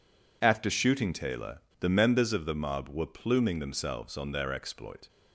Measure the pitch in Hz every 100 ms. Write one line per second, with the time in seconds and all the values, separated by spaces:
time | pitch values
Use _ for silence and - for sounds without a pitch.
0 | _ _ _ _ 117 110 104 - 123 139
1 | 101 78 69 60 53 - _ _ 90 95
2 | 113 123 113 107 80 76 73 69 69 71
3 | 80 - 117 127 113 85 69 67 76 60
4 | 57 - 71 71 67 67 - - 53 50
5 | - _ _